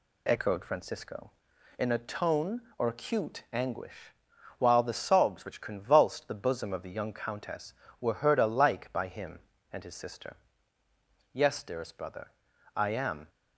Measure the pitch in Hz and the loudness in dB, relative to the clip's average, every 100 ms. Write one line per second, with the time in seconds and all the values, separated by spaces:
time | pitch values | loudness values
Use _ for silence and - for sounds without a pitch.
0 | _ _ - 120 - 87 - 92 - 107 | _ _ 0 2 2 0 -2 -8 -6 -10
1 | - - - _ _ _ _ - 123 117 | -8 -14 -14 _ _ _ _ -4 0 0
2 | 120 - 170 151 170 240 - - 120 117 | -2 -2 0 2 0 -6 -10 -2 -2 -2
3 | - 226 160 - - 120 131 117 92 - | -4 -2 -2 -10 -8 -4 -4 -6 -12 -16
4 | - _ _ _ - - 123 120 120 113 | -20 _ _ _ -20 2 6 6 4 -4
5 | - 190 117 90 - - - 104 104 151 | 4 4 4 0 -14 -12 -10 -10 6 8
6 | 110 - - 107 127 123 104 95 92 98 | 8 0 -10 -2 0 0 -2 -6 -6 -6
7 | 104 - - 104 - - - _ - _ | -6 -6 -8 -8 -8 -12 -14 _ -20 _
8 | 120 104 151 139 110 117 143 95 - 92 | -4 2 2 4 4 6 4 4 -4 -4
9 | 92 107 87 80 _ _ _ 98 90 - | -4 -6 -10 -12 _ _ _ -12 -10 -12
10 | 90 - - - _ _ _ _ _ _ | -12 -12 -16 -16 _ _ _ _ _ _
11 | _ _ _ 123 143 - - 82 82 - | _ _ _ 0 0 0 -8 -8 -10 -10
12 | 80 - - _ _ _ - - 104 113 | -10 -10 -16 _ _ _ -10 -2 -2 0
13 | 131 76 78 _ _ | -4 -6 -12 _ _